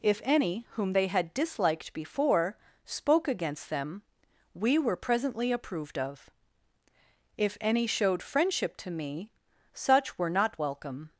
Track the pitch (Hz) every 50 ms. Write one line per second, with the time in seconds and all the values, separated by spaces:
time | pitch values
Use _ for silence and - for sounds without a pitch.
0 | - 214 208 - - 240 294 311 247 175 175 226 233 - - - 202 190 190 190
1 | 190 185 185 190 170 170 _ 254 320 320 - - 196 165 160 160 - - _ 160
2 | 151 - - - 294 302 214 170 165 185 214 _ _ - _ _ _ - - -
3 | _ 285 302 330 330 311 240 180 170 151 147 - - - 156 143 139 147 170 208
4 | _ _ _ _ _ _ _ _ _ _ _ 175 202 233 277 320 294 240 180 -
5 | - - 240 240 247 269 - 233 240 247 240 240 - - 190 160 151 - - 143
6 | 131 135 143 135 - - _ _ _ _ _ _ _ _ _ _ _ _ _ _
7 | _ _ _ _ _ _ _ - 208 202 - - - 214 226 233 233 220 - -
8 | 214 190 185 175 - - - 277 339 381 359 - 220 - - - - 185 170 160
9 | 151 143 143 160 208 - _ _ _ _ _ _ _ _ _ - - - 262 277
10 | 269 - - - 175 165 170 190 214 220 - - 151 143 139 _ - 143 127 139
11 | 156 160 _